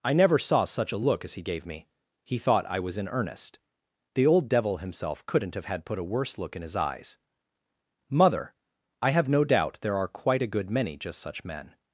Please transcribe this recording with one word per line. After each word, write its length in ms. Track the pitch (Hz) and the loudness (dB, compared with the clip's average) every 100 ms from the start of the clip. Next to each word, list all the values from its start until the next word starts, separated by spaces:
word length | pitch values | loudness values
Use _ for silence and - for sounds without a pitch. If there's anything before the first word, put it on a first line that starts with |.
I 100 | 127 | 2
never 260 | 151 190 156 | 6 6 6
saw 260 | - 143 | 4 2
such 260 | 95 - 113 | 2 -2 -2
a 60 | 107 | 0
look 260 | 127 98 | 0 0
as 100 | - | -4
he 80 | - | -8
gave 240 | 90 85 | -4 -6
me, 220 | 85 80 _ _ _ _ | -6 -12 _ _ _ _
he 140 | _ 120 | _ -2
thought 280 | - 107 | 2 2
I 140 | - 92 | 2 -4
was 180 | 92 92 | -2 -6
in 100 | 101 | -4
earnest 520 | 127 92 98 - - _ _ _ _ _ | -2 -4 -6 -10 -14 _ _ _ _ _
the 140 | - 135 | 2 4
old 220 | 180 123 | 4 4
devil 280 | 120 107 87 | 2 2 -4
himself 480 | 95 - 82 73 | -4 -4 -4 -6
couldn't 300 | - 156 98 | -2 -2 0
have 100 | 95 | -6
had 200 | 85 92 | -6 -8
put 140 | - 101 | -6 -6
a 40 | |
worse 340 | 87 117 139 - | -4 -4 -4 -6
look 180 | 87 | -8
in 60 | 90 | -8
his 140 | 82 | -6
eyes. 420 | 92 76 65 - - _ _ _ _ _ _ _ _ _ | -2 -2 -4 -10 -12 _ _ _ _ _ _ _ _ _
Mother, 440 | 139 185 95 - _ _ _ _ _ | 4 4 2 -8 _ _ _ _ _
I 100 | 127 | 2
have 180 | 160 139 | 2 2
no 140 | 143 | 2
doubt 360 | 147 120 78 - | 4 4 2 -2
there 140 | 107 98 | -4 -2
are 120 | 95 | -4
quite 340 | - 135 127 | -2 0 2
a 60 | 120 | 0
good 220 | 107 95 | -2 -2
many 280 | 120 104 71 | -2 -2 -6
just 220 | 90 - | -8 -8
such 260 | 76 - 92 | -10 -10 -10
men. 300 | 76 - _ _ | -12 -12 _ _